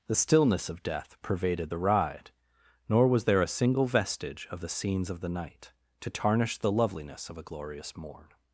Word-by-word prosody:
The 110 - -1
stillness 115 - +4
of 85 +2 -10
death - - -6
pervaded 90 -4 -2
the 85 - -5
ride, 100 +3 +1 0.6
nor 120 +4 +6
was 125 -4 +3
there 95 -2 +5
a 90 - +2
single 130 +8 +2
vestige 120 -5 -2
of 90 - -9
the 85 - -8
scenes 95 0 -2
of 90 -3 -7
the 90 - -5
night, 85 -3 -9 0.3
to - - -7
tarnish 115 +2 +1
the 105 - +1
loveliness 95 -10 -2
of - - -13
a - - -11
glorious 75 -2 -11
morn. - - -14
95 Hz, 190 wpm, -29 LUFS, 85-115 Hz, 0.6 s, nor